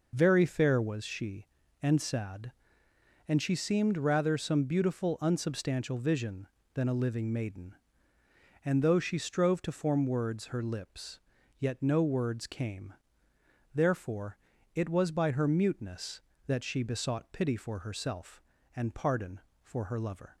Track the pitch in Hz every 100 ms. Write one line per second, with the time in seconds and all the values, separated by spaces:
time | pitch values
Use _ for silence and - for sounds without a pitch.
0 | _ 123 175 185 175 - 151 127 107 107
1 | - - 113 98 - _ _ _ 143 151
2 | - 127 98 95 120 _ _ _ _ _
3 | _ _ - 151 - 180 - 208 214 175
4 | 143 147 151 156 - 151 131 170 185 -
5 | 180 156 156 175 170 139 - 131 123 127
6 | 131 156 113 95 98 _ _ - 127 123
7 | 127 117 113 117 110 101 90 - _ _
8 | _ _ _ _ _ _ 143 139 151 180
9 | - 165 - - 180 180 - - 156 143
10 | 135 123 113 113 - 123 117 113 92 -
11 | - - _ _ _ _ 131 127 139 151
12 | 160 131 120 117 - - 120 95 98 -
13 | _ _ _ _ _ _ _ 143 170 180
14 | - 107 101 - _ _ _ - 165 170
15 | 180 160 160 135 147 160 196 - 98 87
16 | - - _ _ - 127 - 135 117 117
17 | - 117 - - 165 113 - 104 101 101
18 | 139 92 - - _ _ _ - 117 -
19 | 151 123 92 92 _ _ _ 127 98 117
20 | 110 95 - _